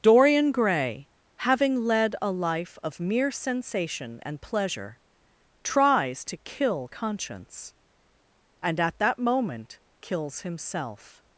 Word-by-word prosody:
Dorian 285 +6 +8
Gray, 155 - 0 0.3
having 260 -1 +2
led 220 -1 +3
a 205 - 0
life 170 -1 -3
of 155 -1 -7
mere 225 +11 +1
sensation 195 - -4
and 150 0 -9
pleasure, 140 - -4 0.6
tries 270 - +3
to 185 - -6
kill 190 - -2
conscience, 205 - -7 0.9
and 170 -1 -1
at 165 -1 +1
that 210 +3 +2
moment 240 - -2 0.2
kills 155 -5 -5
himself. 165 - -8
185 Hz, 110 wpm, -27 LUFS, 150-245 Hz, 0.9 s, Dorian